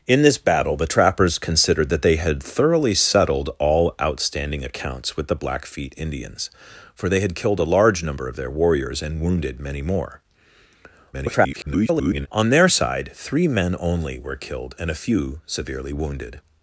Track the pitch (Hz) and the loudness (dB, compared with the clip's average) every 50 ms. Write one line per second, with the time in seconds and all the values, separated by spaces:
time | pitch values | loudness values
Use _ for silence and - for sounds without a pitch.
0 | _ - 127 139 147 147 131 - _ 92 85 76 67 76 73 73 80 78 - 113 | _ 4 4 6 6 6 4 4 _ 2 2 2 0 0 0 -2 -2 0 4 4
1 | 92 92 92 - 95 87 82 - - - 82 82 - - 85 78 78 67 82 76 | 4 4 4 4 2 2 2 -2 -2 0 2 2 4 4 2 2 2 0 0 2
2 | - 87 82 78 85 82 76 69 - - - - 135 160 170 160 151 117 95 - | 4 4 4 4 2 -2 -2 -2 -6 -6 0 2 2 4 4 2 2 2 2 2
3 | - - - 101 90 76 69 67 71 69 - _ 69 73 78 82 85 82 - - | 2 4 4 4 4 4 2 -2 -2 -6 -4 _ 0 2 4 4 2 2 0 -2
4 | - 78 69 - - - - 73 71 73 76 71 65 64 - - - 71 64 64 | -2 -2 -2 -2 -6 -6 -4 -4 -6 -4 -6 -6 -8 -8 -10 -8 -8 -8 -8 -6
5 | - - - - 76 - 87 - 73 67 65 62 - - - 73 69 65 - - | -8 -6 -6 -6 -4 -4 -4 -4 -2 -4 -4 -6 -8 -10 -10 -10 -10 -10 -8 -8
6 | 78 78 71 65 58 50 50 - - - _ - - - - - - - _ - | -8 -6 -6 -8 -10 -12 -10 -12 -12 -12 _ -20 -20 -20 -20 -20 -20 -20 _ -6
7 | - 90 95 95 101 98 87 - - 110 104 92 82 80 90 95 107 113 98 82 | -2 2 2 2 2 0 -4 -2 0 0 2 2 2 4 4 6 6 6 4 2
8 | 82 78 69 64 64 64 - 65 65 64 67 76 85 85 82 71 65 64 69 - | -4 -6 -6 -6 -8 -8 -8 -8 -8 -6 0 2 2 4 4 2 -2 -4 -6 -6
9 | - 76 80 78 80 87 92 85 76 67 65 67 73 69 69 71 69 82 98 90 | -6 -6 -6 -2 0 0 0 0 -2 -4 -8 -8 -10 -8 -8 -6 -4 -4 -4 -4
10 | 62 - - - _ _ _ _ _ _ _ _ _ _ _ _ _ - _ _ | -4 -6 -12 -20 _ _ _ _ _ _ _ _ _ _ _ _ _ -20 _ _
11 | _ _ - - 69 - - - 101 - - - - 73 73 90 110 - 165 156 | _ _ -10 -6 -6 -2 2 2 2 2 0 -8 -8 -2 0 0 2 2 2 0
12 | - - - 69 69 - - 107 110 113 131 156 180 185 - - - 60 65 67 | 2 0 0 -2 -4 -2 0 2 2 4 6 6 6 6 4 2 0 0 -2 -4
13 | 69 - - - - - 131 151 180 160 123 98 87 90 90 - 87 85 87 85 | -6 -8 -12 -14 -10 -2 0 2 2 2 2 2 0 0 0 0 0 0 0 0
14 | 78 69 65 62 62 67 67 65 - - 71 62 64 64 - - 85 85 78 - | -2 -4 -6 -8 -8 -10 -10 -10 -10 -10 -8 -8 -8 -10 -10 -8 -6 -6 -6 -6
15 | - - 113 92 71 65 67 76 _ - - - 73 - 65 64 65 69 73 71 | -2 0 0 0 0 -2 -6 -10 _ -8 -8 -8 -6 -6 -8 -8 -8 -6 -4 -4
16 | 78 73 69 69 62 60 - - _ _ _ _ | -4 -4 -6 -8 -10 -12 -14 -18 _ _ _ _